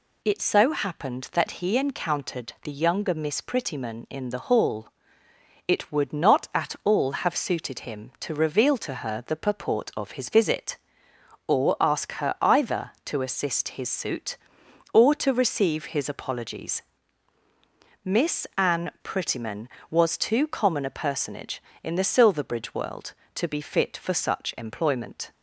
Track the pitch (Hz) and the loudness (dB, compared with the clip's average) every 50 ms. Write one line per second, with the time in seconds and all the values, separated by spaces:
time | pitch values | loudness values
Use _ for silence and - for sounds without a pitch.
0 | _ _ _ _ _ 220 202 - - - - 202 226 294 311 - - 180 - _ | _ _ _ _ _ -2 0 0 -2 2 6 6 6 6 2 -2 -4 -6 -6 _
1 | - 135 123 127 127 - - 147 131 - - - 175 180 208 254 277 285 - - | -6 -6 -6 -6 -8 -2 0 0 0 0 -4 -4 -2 0 0 0 0 -2 -4 -4
2 | - 165 151 143 135 - - 123 117 - - _ - 147 143 139 156 170 180 202 | -2 -2 -2 -2 -2 -6 -8 -8 -8 -10 -16 _ -8 -8 -4 0 0 2 2 2
3 | 208 185 165 156 151 147 - - - - - 254 240 - 156 139 123 117 110 117 | 0 0 0 0 -2 -2 -4 -6 -6 -2 -4 -2 -2 -2 -6 -4 -4 -4 -6 -8
4 | - _ - 135 127 123 120 123 - - 247 240 180 131 113 110 110 - _ _ | -10 _ -8 -6 -4 -4 -4 -6 0 2 4 4 4 2 0 -4 -8 -12 _ _
5 | _ _ _ _ _ _ _ _ _ _ _ - _ - 180 - - _ 151 147 | _ _ _ _ _ _ _ _ _ _ _ -10 _ 0 0 0 -2 _ 0 0
6 | 143 131 - 147 160 202 247 - - - - 165 160 - - - _ 202 214 185 | 0 0 -2 2 6 6 6 4 2 -4 -4 -4 -4 -4 -10 -4 _ 2 2 4
7 | 139 135 143 - - 180 - - - - 180 160 - - 127 - - 127 110 104 | 2 0 -2 -2 -2 -2 -2 -2 -2 -2 -2 -2 -2 -8 -10 -8 -8 -10 -10 -10
8 | 110 123 _ _ - - 156 147 160 156 147 202 247 294 285 - - - 135 123 | -12 -16 _ _ -8 -6 0 0 0 2 4 4 4 4 2 0 -2 -8 -8 -6
9 | - 113 107 107 107 - 160 - - - - _ - - 113 107 - - - - | -4 -4 -4 -4 -4 -4 -6 0 0 -2 -2 _ -2 -2 -2 -2 -2 -6 -6 -6
10 | 104 - - - 127 - - 220 214 170 139 - _ - - _ _ _ _ _ | -6 -6 -8 -10 -10 4 4 4 6 6 -2 -2 _ -10 -10 _ _ _ _ _
11 | _ _ _ _ _ - - _ _ - 151 131 135 160 190 - - 156 151 - | _ _ _ _ _ -20 -20 _ _ 0 2 2 4 2 2 4 2 2 2 0
12 | - - - - 143 139 - _ - 185 226 294 262 170 123 104 - - - _ | -2 -8 -6 -4 -2 -2 -2 _ 4 4 4 4 4 0 -2 -4 -4 -8 -14 _
13 | _ - - 139 131 131 - - - 139 - - - - - - 127 - - - | _ -4 -2 -2 -2 -2 -4 -4 -4 -2 -2 -2 -4 -4 -6 -6 -6 -6 -6 -6
14 | - 107 151 - _ - - _ _ _ _ _ _ - - - _ _ - 220 | -4 -4 -4 -4 _ -10 -10 _ _ _ _ _ _ -20 -20 -20 _ _ 6 8
15 | 233 277 294 _ - 277 254 233 254 - - - 208 170 156 156 - - - 151 | 8 8 4 _ 2 0 2 2 0 0 2 2 2 2 2 -2 -6 -2 -2 -2
16 | 131 - 139 - - - 127 120 117 - - - - - - - _ _ _ _ | -2 -2 -6 -6 -4 -4 -4 -4 -4 -8 -8 -8 -8 -8 -8 -8 _ _ _ _
17 | _ _ _ _ _ _ _ _ _ _ _ _ _ _ _ _ - _ _ _ | _ _ _ _ _ _ _ _ _ _ _ _ _ _ _ _ -20 _ _ _
18 | _ 185 190 220 302 339 - - - - _ - 190 180 170 170 170 - _ _ | _ 2 2 4 4 2 0 -4 -8 -6 _ 0 2 2 2 0 -2 -6 _ _
19 | _ - - 190 175 - - 120 117 110 101 104 113 - - - - _ 160 165 | _ -4 -4 -4 -2 -2 -4 -4 -4 -4 -6 -6 -10 -12 -16 -20 -12 _ 2 2
20 | 165 165 - - - - 220 247 302 302 - - - 190 165 147 135 131 _ - | 2 2 0 -4 -2 0 2 2 2 0 0 2 2 2 2 2 -2 -4 _ -2
21 | - 147 139 - - - 101 - 85 - - - _ - - - - 165 170 180 | -2 -2 -2 -2 -6 -6 -8 -12 -10 -10 -12 -12 _ -20 -20 -10 -6 -4 -2 0
22 | 190 - - - 233 214 165 151 139 - 123 117 - - _ 117 - - - - | 0 2 6 6 6 6 6 2 -2 -2 -4 -4 -4 -6 _ -4 -4 -4 -6 -10
23 | - - - _ _ _ _ - - 160 - 147 147 - - 175 139 - - - | -12 -14 -18 _ _ _ _ -4 -2 -2 -2 -4 -6 0 2 2 2 2 -4 -8
24 | - - 175 - - - 104 - - - - - 117 110 - - 170 151 135 123 | -4 -2 -2 -2 0 0 -2 -2 -4 -10 -8 -8 -10 -10 -4 0 0 2 2 0
25 | 110 101 - - - - _ _ | -4 -8 -10 -14 -14 -14 _ _